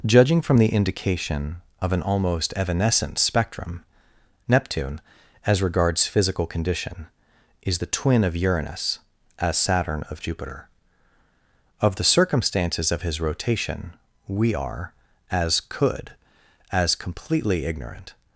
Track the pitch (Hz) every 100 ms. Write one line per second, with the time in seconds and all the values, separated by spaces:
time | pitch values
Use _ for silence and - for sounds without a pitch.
0 | 113 120 131 165 - 127 110 107 95 -
1 | 101 90 - 76 73 85 _ _ 90 90
2 | 82 101 92 85 - - 90 87 110 -
3 | 78 85 - 117 113 - 85 87 - _
4 | _ _ _ _ - 127 - - 67 73
5 | _ - _ _ - 98 95 90 85 85
6 | - 110 95 - 85 82 85 85 - -
7 | 78 _ _ _ _ _ - 87 - -
8 | 139 123 95 85 92 85 71 - - -
9 | _ _ _ - 90 - - 92 82 78
10 | 78 80 - 82 67 67 - _ _ _
11 | _ _ _ _ _ _ _ _ 107 92
12 | 98 - 180 135 - 98 87 - 80 85
13 | 85 80 80 76 - 113 - 76 85 -
14 | _ _ - 98 113 80 65 55 87 _
15 | _ _ _ 90 85 - - - 139 -
16 | - - _ _ _ _ _ 92 87 -
17 | - - - 160 104 87 76 78 58 -
18 | - - _